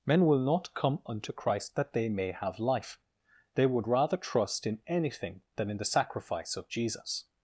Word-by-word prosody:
Men 160 +6 +7
will 150 -3 +7
not 165 +7 +1
come 140 +2 +1
unto 110 -3 -6
Christ 100 - -2
that 145 0 -1
they 115 -1 +1
may 95 -3 -1
have 90 - -5
life. 120 0 -1 0.6
They 130 - +6
would 120 -4 +2
rather 125 +2 +4
trust - - 0
in 110 0 -2
anything 160 - -2
than 105 -2 -2
in 105 - -4
the 105 - -5
sacrifice 100 - 0
of - - -10
Jesus. 115 -1 -3
120 Hz, 185 wpm, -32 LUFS, 105-145 Hz, 0.6 s, Men